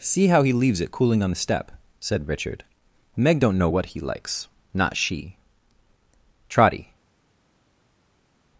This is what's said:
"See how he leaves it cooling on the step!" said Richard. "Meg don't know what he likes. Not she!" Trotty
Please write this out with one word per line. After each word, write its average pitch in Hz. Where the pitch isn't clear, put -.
"See 190
how 170
he 135
leaves 120
it -
cooling 117
on 95
the 87
step!" -
said 78
Richard. -
"Meg 139
don't 101
know 87
what 85
he -
likes. -
Not 92
she!" 78
Trotty -